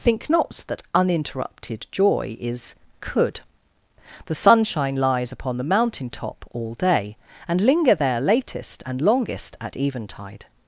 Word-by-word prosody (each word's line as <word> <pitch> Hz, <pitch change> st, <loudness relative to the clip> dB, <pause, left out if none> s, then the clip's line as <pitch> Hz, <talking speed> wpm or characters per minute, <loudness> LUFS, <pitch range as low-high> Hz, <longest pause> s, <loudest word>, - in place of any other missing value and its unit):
Think 235 Hz, +4 st, 0 dB
not 335 Hz, -, 0 dB
that -, -, -6 dB
uninterrupted 150 Hz, -, -2 dB
joy 195 Hz, -, +1 dB
is 120 Hz, 0 st, +2 dB, 0.3 s
could. -, -, -1 dB, 0.8 s
The -, -, -4 dB
sunshine 155 Hz, -7 st, +5 dB
lies 130 Hz, -2 st, +1 dB
upon 130 Hz, -1 st, -6 dB
the 125 Hz, -, -4 dB
mountain 195 Hz, -, 0 dB
top -, -, -9 dB
all 115 Hz, -1 st, -7 dB
day, 115 Hz, -, 0 dB, 0.3 s
and 175 Hz, +1 st, 0 dB
linger 275 Hz, +6 st, +5 dB
there 130 Hz, -5 st, 0 dB
latest 220 Hz, -, 0 dB
and 130 Hz, 0 st, -6 dB
longest 225 Hz, -, +1 dB
at -, -, -6 dB
eventide. 110 Hz, -7 st, -6 dB
140 Hz, 135 wpm, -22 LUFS, 125-205 Hz, 0.8 s, sunshine